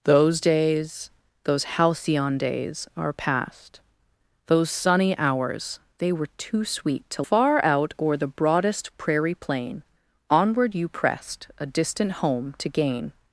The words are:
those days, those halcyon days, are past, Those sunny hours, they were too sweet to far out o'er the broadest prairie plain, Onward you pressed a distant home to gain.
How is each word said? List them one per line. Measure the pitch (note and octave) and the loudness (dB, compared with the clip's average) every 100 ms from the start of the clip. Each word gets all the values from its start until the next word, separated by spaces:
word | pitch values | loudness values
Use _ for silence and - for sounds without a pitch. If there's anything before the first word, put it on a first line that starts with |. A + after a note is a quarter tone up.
those | - C#3+ D#3 E3 | 6 6 6 2
days, | E3+ D#3 D#3 D#3 D#3 - - _ _ _ | 2 2 2 0 -4 -12 -16 _ _ _
those | - C#3+ | -2 -2
halcyon | - - E3+ D#3+ - D3+ C#3 C3+ | -2 2 2 2 0 0 0 -2
days, | C3 B2+ B2+ D#3 - - | -2 -4 -6 -8 -12 -6
are | D#3 | -6
past, | - - C3 - - - - _ _ _ _ _ _ - | -4 -2 -2 -4 -12 -20 -20 _ _ _ _ _ _ 2
Those | E3 E3 | 2 2
sunny | - F#3 F3+ F#3+ F#3 | 0 2 2 2 0
hours, | D3 C3 B2+ - - - _ _ | 0 0 -4 -6 -10 -14 _ _
they | F3+ | -4
were | E3 D3+ - | -2 -6 -10
too | - G#3+ | -6 -4
sweet | G#3+ - D#3 C3+ - | -4 -4 -2 -4 -6
to | - | -8
far | C#3 G#3+ C4+ D4 | 0 2 4 4
out | D#3+ C#3+ D3+ - | 4 2 0 -2
o'er | D#3 D3 | -2 0
the | C#3+ | -4
broadest | - D#3 E3+ G3 G#3 - - | 0 2 2 0 -4 -12 -8
prairie | - D3+ D#3+ | -2 0 0
plain, | F3+ - C3+ B2 - _ _ _ _ _ | -4 -4 -4 -4 -12 _ _ _ _ _
Onward | D#3 G#3 A3+ B3 | 4 4 2 0
you | F#3+ E3+ | 0 -4
pressed | - C#3 C3 - - - - | 0 -2 -2 -10 -16 -16 -10
a | |
distant | C#3+ E3 D#3+ - G3+ | -4 -2 -2 -2 -4
home | F#3 D#3+ B2+ C3+ - | 0 -2 0 -4 -8
to | D#3 | -4
gain. | D#3 D3 B2 D3 _ _ | 0 0 -2 -8 _ _